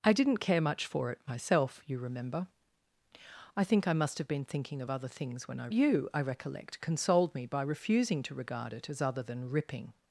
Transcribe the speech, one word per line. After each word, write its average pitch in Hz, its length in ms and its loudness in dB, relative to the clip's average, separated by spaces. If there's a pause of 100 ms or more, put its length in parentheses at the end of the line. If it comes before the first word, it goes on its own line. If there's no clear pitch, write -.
I 214 100 8
didn't 254 240 4
care 170 240 2
much 147 260 0
for 127 240 -2
it - 160 -8
myself, 131 580 2
you 131 140 -4
remember. 127 480 -4 (1080)
I 202 80 4
think 202 240 4
I 170 60 4
must 156 240 2
have 151 100 -4
been 143 180 0
thinking 139 360 -4
of 123 80 -4
other 131 200 -4
things 123 380 -8
when 123 140 -8
I 120 120 -6
you, 240 400 4
I 147 80 2
recollect - 600 -6
consoled 175 540 2
me 127 100 -6
by 139 180 -2
refusing 170 600 0
to 139 120 -8
regard 120 380 -6
it 117 160 -10
as 143 120 -6
other 131 220 0
than 123 260 -6
'ripping.' 135 440 -4 (180)